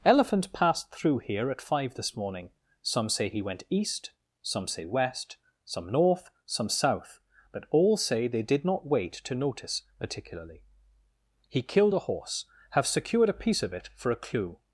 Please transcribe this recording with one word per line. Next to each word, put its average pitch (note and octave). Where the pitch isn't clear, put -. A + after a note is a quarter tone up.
Elephant A3
passed -
through D3
here A2+
at B2+
five C#3
this -
morning. F#2+
Some A2
say G#2
he G#2
went F#2+
east -
some F#2+
say -
west, B2+
some F2+
north, F3
some -
south -
but -
all F#3+
say A#2+
they A#2+
did C#3
not F#3
wait C#3
to -
notice, -
particularly. E2
He C3
killed G3+
a F#3
horse; -
have C#3
secured A3+
a F#3+
piece -
of F#2
it -
for A#2+
a A#2
clue. F#2